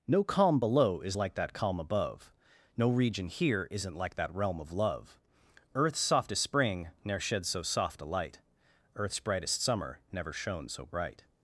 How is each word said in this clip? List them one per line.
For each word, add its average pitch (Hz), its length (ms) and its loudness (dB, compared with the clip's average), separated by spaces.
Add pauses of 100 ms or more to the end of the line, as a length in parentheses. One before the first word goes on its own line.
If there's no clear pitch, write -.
No 190 160 6
calm 185 360 4
below 113 420 4
is 95 160 -4
like 98 200 -2
that 85 180 -2
calm 95 260 -2
above, 80 520 -2 (460)
No 117 120 4
region 117 380 2
here 107 420 0
isn't 95 260 -6
like 90 200 -4
that 82 180 -4
realm 92 260 -2
of 76 120 -10
love; 85 480 -2 (560)
Earth's 151 240 0
softest - 420 2
spring 95 480 0 (140)
ne'er 101 160 -2
shed 95 260 -2
so 90 160 -2
soft - 400 -2
a 73 40 -10
light, 82 340 -4 (560)
Earth's 104 240 -4
brightest 92 420 -2
summer 92 380 -2 (120)
never 80 200 -6
shone 82 380 -6
so 65 160 -12
bright. 78 400 -6 (180)